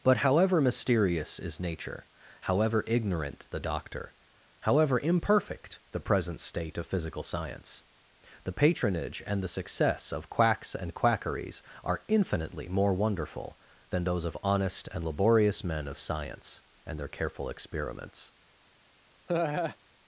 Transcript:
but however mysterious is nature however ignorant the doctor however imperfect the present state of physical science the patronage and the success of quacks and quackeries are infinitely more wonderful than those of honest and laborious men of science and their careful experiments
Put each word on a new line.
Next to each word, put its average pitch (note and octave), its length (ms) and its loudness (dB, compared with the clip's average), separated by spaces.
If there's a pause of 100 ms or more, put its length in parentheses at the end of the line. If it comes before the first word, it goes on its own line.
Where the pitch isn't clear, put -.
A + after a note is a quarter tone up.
but B2+ 140 6
however E3 440 4
mysterious G#2+ 760 2
is E2+ 200 -6
nature - 480 -6 (340)
however G#2+ 460 2
ignorant F2+ 640 0
the D#2+ 80 -4
doctor - 560 -6 (460)
however C3+ 380 4
imperfect - 800 0 (120)
the - 80 -4
present F2 400 0
state E2 400 -4
of E2 80 -6
physical D#2+ 340 -2
science - 640 -6 (600)
the - 80 -4
patronage G2+ 760 0
and G2+ 160 -2
the F#2 40 -4
success - 640 -2
of D2+ 200 -6
quacks - 420 2
and - 220 -6
quackeries - 680 0 (220)
are - 240 -2
infinitely E2+ 600 0
more G2 280 2
wonderful F#2 640 -2 (320)
than F2+ 120 0
those F2 220 0
of D#2+ 160 -2
honest G2 500 0
and E2 120 -4
laborious G#2 600 4
men D#2 240 -2
of C#2 120 -8
science - 640 -6 (200)
and D#2 140 -8
their D2 120 -6
careful - 380 -4
experiments - 840 -8 (1800)